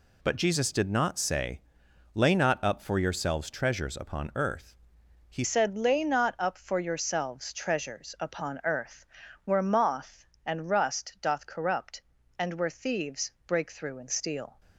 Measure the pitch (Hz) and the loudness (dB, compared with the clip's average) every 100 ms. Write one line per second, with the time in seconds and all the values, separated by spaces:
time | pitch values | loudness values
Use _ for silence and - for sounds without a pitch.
0 | _ _ - 123 175 160 131 - 98 110 | _ _ -2 2 2 2 0 0 2 2
1 | 151 - - 73 62 64 - _ _ - | 2 0 0 0 -2 -6 -14 _ _ -20
2 | - 107 131 190 131 - 104 101 - 98 | -10 2 4 6 4 4 0 0 0 2
3 | 92 90 90 80 76 - 131 104 71 - | 2 2 0 0 -2 -2 -2 0 -4 -6
4 | - 78 73 - 139 - - - - - | -6 -6 -4 -2 -2 -4 -14 -20 -20 -20
5 | - - - - - 233 214 196 233 285 | -20 -20 -12 -4 0 2 2 2 2 2
6 | 311 262 240 - 180 - - 185 175 165 | 2 2 2 0 -4 -4 -4 -2 -2 -4
7 | - 170 135 127 - - - 160 135 110 | -2 -2 -2 -6 -12 -8 -2 -2 -2 -12
8 | - - 160 - 147 139 165 147 - - | -14 -8 -8 -6 -6 -4 -2 -2 -4 -16
9 | _ - - - - 196 190 214 208 131 | _ -20 -20 -14 0 2 4 4 4 2
10 | - - _ _ - 165 165 202 139 - | -8 -20 _ _ -6 -4 2 2 2 -2
11 | - - 160 147 - - 165 160 - - | -10 -4 -2 -2 -4 -4 0 -2 -4 -18
12 | _ _ _ - 180 170 170 - 262 226 | _ _ _ -4 -4 0 -2 -2 -2 -2
13 | 147 139 - _ - 170 160 - 147 131 | -2 -4 -8 _ 0 0 0 -6 -8 -8
14 | 123 - - 143 - - - | -4 -4 -2 -4 -6 -14 -20